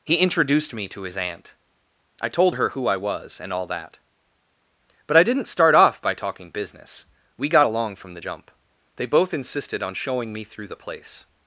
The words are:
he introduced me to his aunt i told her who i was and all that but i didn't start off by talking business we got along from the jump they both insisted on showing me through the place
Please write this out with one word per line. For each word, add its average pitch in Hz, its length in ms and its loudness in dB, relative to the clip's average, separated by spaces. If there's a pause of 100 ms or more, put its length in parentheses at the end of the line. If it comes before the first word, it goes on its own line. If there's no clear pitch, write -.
he 160 120 2
introduced 151 580 2
me 107 160 -6
to 101 140 -10
his 92 140 -8
aunt 90 380 -8 (640)
i - 80 -2
told 175 260 2
her 117 180 0
who 131 160 -4
i 98 100 2
was 92 440 -4
and 92 120 -8
all 92 140 -4
that 85 320 -8 (1080)
but 151 100 4
i 170 60 10
didn't 254 240 2
start 165 280 4
off 170 260 6
by 95 140 0
talking 95 360 -8
business 90 540 -10 (320)
we 143 120 -4
got 151 180 6
along 110 320 0
from 90 180 -16
the 85 80 -12
jump 85 320 -10 (460)
they 123 80 -4
both 156 280 2
insisted 135 500 -6
on 95 120 -6
showing 123 360 -4
me 110 120 -8
through 104 240 -14
the 87 80 -8
place - 500 -12 (220)